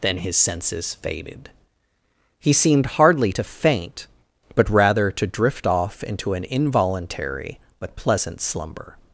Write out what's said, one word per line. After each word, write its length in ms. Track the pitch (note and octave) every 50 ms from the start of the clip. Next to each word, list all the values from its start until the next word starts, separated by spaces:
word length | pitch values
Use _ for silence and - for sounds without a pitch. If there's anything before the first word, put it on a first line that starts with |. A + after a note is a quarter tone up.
Then 160 | - G2+ F2+
his 180 | F2+ E2+ F#2+ F2
senses 600 | - - - F2+ E2+ - - F2 E2+ - - -
faded. 540 | _ - E2+ E2 D#2 - - - - C3+ - _ _ _ _ _ _ _ _ _ _ _ _ _ _ _ _ _ _
He 140 | - D3 C#3+
seemed 440 | - - E3 D3+ C#3 B2+ - -
hardly 340 | - D3+ E3 F3+ C#3 A#2+ G2
to 120 | F2+ -
faint, 640 | G#2+ - - - - D#3+ C#3 F#2+ E2+ - - - - _ _ _ _ _ _ _ _ _ -
but 140 | B2 A2 G#2
rather 420 | G#2+ G#2 G2+ G2+ G#2 G#2 G2+ G2
to 160 | - - -
drift 420 | F#2 - - A2 C3 - - -
off 360 | F#2 F2+ F2 F2 F#2 - -
into 300 | - - G#2 G2 - G2+ F#2+
an 100 | F#2 F#2
involuntary 1120 | - C3 C3 D3+ D3 B2+ A#2 F#2+ F#2 F#2+ F#2 F2 - - - D2+ C2+ C2+ C#2 - - C3 - _ _ _ _
but 180 | - - -
pleasant 460 | - - C3 A2+ - - - - -
slumber. 560 | - - - F2 D#2 D#2+ - - - - - - _ _